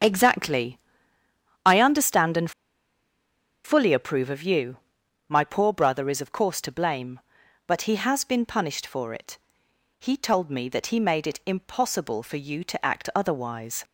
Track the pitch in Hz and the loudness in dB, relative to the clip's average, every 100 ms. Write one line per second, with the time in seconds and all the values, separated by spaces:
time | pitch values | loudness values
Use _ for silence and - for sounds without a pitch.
0 | 220 190 247 - - 135 120 - _ _ | 2 4 4 4 -2 -2 -2 -10 _ _
1 | _ _ _ _ _ _ 190 185 262 294 | _ _ _ _ _ _ 6 6 6 4
2 | - 190 165 165 170 - _ _ _ _ | 2 2 2 0 -2 -8 _ _ _ _
3 | _ _ _ _ _ _ - 302 226 131 | _ _ _ _ _ _ 2 4 4 2
4 | - 143 127 139 170 170 123 127 _ _ | 0 -2 -2 -4 0 0 -2 -12 _ _
5 | _ _ _ 151 147 - 208 196 139 131 | _ _ _ 0 0 0 0 4 2 2
6 | 135 135 143 - 202 - - 131 170 139 | -2 -4 -6 -2 0 0 -8 -2 -2 -2
7 | 123 127 _ _ _ _ - 175 - 214 | -8 -14 _ _ _ _ -4 -2 0 0
8 | 226 277 - 247 233 226 165 - - 135 | 0 -2 0 -2 0 -2 -2 -6 -8 -8
9 | 117 113 - - _ _ _ _ _ _ | -6 -10 -14 -20 _ _ _ _ _ _
10 | - 269 - 190 160 131 127 - - 226 | -4 -2 2 0 0 -6 -4 -4 0 0
11 | 208 156 151 - - 190 - - 254 - | 2 0 -2 -6 -4 -4 -4 -2 -2 -2
12 | 143 110 120 147 143 147 180 - 135 - | -4 -6 -6 -10 -8 -8 -6 -4 -2 -2
13 | - 196 185 143 120 117 113 - - | -4 -2 -2 -2 -6 -8 -8 -10 -10